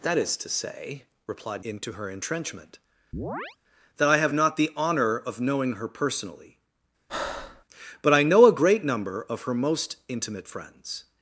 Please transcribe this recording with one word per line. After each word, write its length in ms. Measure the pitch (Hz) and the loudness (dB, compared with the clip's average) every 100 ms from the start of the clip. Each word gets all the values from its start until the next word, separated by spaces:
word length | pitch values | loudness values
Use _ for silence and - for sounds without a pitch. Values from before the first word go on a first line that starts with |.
"That 160 | 165 170 | 0 0
is 180 | 104 - | 0 -4
to 120 | - | -6
say," 540 | - - - 78 139 _ _ - | -6 -6 -10 -12 -12 _ _ -12
replied 360 | 101 113 101 | -10 -8 -8
Into 300 | 107 104 - | -8 -10 -10
her 160 | 98 101 | -8 -10
entrenchment, 680 | 98 - 165 156 92 78 - _ _ _ - 330 - 605 - _ _ _ - | -8 -6 -6 -8 -12 -18 -20 _ _ _ -10 -8 -8 -12 -16 _ _ _ 0
"that 100 | 147 | 2
I 80 | 151 | 4
have 180 | 151 | 2
not 240 | 147 156 151 | 2 0 2
the 140 | 151 151 | -2 0
honor 420 | 160 160 113 117 | -2 2 2 0
of 220 | 123 117 | -6 -4
knowing 380 | 123 139 131 101 | -2 0 -2 -4
her 100 | 113 | -8
personally; 720 | - 139 - 98 73 - _ _ _ _ _ _ - - - - - _ - - - | -4 -4 -4 -10 -16 -20 _ _ _ _ _ _ -8 -6 -8 -14 -20 _ -20 -20 0
but 100 | 147 | 4
I 80 | 143 | 6
know 240 | 147 196 | 6 10
a 80 | 240 | 10
great 300 | 151 170 214 | 8 4 4
number 400 | 151 117 95 98 | 2 -2 -2 -6
of 200 | - 113 | -6 -6
her 120 | - | -2
most 400 | 123 139 160 - - - | -2 0 -2 -6 -10 -10
intimate 400 | 120 113 101 - | -8 -6 -8 -10
friends. 580 | 98 - - - - _ _ | -12 -12 -18 -14 -14 _ _